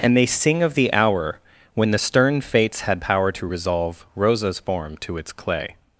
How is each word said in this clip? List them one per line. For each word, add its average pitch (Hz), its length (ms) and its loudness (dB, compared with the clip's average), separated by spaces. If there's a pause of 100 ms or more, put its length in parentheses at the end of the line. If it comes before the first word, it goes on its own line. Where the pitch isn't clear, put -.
And 120 140 4
they 123 80 6
sing 156 380 0
of 160 100 -2
the 135 200 2
hour 98 460 0 (360)
When 110 160 2
the 104 80 2
stern 135 420 2
fates 110 420 0
had 92 220 -2
power 95 300 0
To 92 160 -8
resolve 85 680 -4
Rosa's 104 460 0
form 78 380 -6
to - 180 -8
its 80 160 -8
clay. - 440 -6 (240)